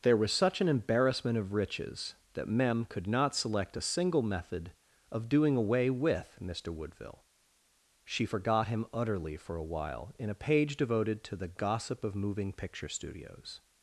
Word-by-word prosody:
There 120 -2 +7
was 110 -1 +3
such 185 +1 +4
an 190 - +5
embarrassment 130 -1 +3
of 100 -3 -3
riches 105 -2 -3 0.2
that - - -5
Mem 115 0 +2
could 90 - -7
not 130 +7 +2
select 100 -5 0
a - - -5
single 175 -4 +2
method 90 -4 -4 0.4
of 115 0 -5
doing 145 0 +6
away 125 +2 +3
with 135 +6 0
Mister 85 -1 -6
Woodville. 80 -2 -12 0.8
She - - -1
forgot 110 +2 +2
him 115 0 -2
utterly 100 -10 -2
for 85 0 -9
a 80 - -5
while 80 -2 -6
in 105 - -5
a 105 0 -7
page 150 +1 +3
devoted 110 -5 +1
to 100 - -8
the 95 -1 -7
gossip 105 +6 -2
of 105 -2 -3
moving 100 0 -3
picture 95 - -9
studios. - - -9
110 Hz, 170 wpm, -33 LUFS, 100-125 Hz, 0.8 s, There